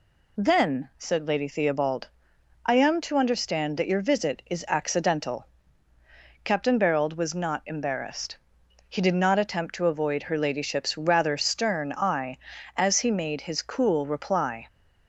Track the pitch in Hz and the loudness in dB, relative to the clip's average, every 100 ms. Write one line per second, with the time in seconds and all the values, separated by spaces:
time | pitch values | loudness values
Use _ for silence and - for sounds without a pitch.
0 | _ _ _ - 208 359 190 131 - _ | _ _ _ -2 4 4 4 0 -4 _
1 | - 170 151 147 143 - 147 139 139 131 | -2 -2 0 0 0 0 0 2 0 -2
2 | - _ _ _ _ _ - 247 285 330 | -8 _ _ _ _ _ 2 4 4 2
3 | - 285 247 240 - 160 156 151 - 190 | 0 0 2 0 -2 -2 -2 -2 0 0
4 | 196 277 151 131 _ 170 - 160 - 175 | 2 0 0 -4 _ -8 -2 -4 -2 0
5 | 180 156 135 120 - _ _ _ _ _ | 0 0 -2 -8 -10 _ _ _ _ _
6 | _ - - _ - 202 247 247 185 156 | _ -20 -20 _ -2 0 2 4 4 4
7 | 156 160 165 170 175 151 - 156 143 131 | 0 -2 -4 -2 -2 -4 -4 -4 -4 -4
8 | 113 - - - _ _ _ _ _ - | -6 -10 -10 -12 _ _ _ _ _ 0
9 | 185 180 185 196 208 185 165 - 175 151 | 2 4 4 2 0 -4 -6 0 0 2
10 | 151 143 - 156 147 143 143 143 - - | -2 -2 -2 -2 0 -2 -4 -4 -4 -2
11 | 156 170 156 147 - - 226 170 143 - | 2 4 2 0 -2 0 -2 -2 -4 -2
12 | 196 143 131 131 - - - - 190 185 | -2 -2 -4 -12 -16 -18 -8 0 2 2
13 | 240 202 156 147 - 156 - - 240 156 | 0 0 -2 -4 -6 -8 -6 0 2 2
14 | 143 147 - 190 139 117 - _ _ _ | 0 -4 0 0 0 -4 -14 _ _ _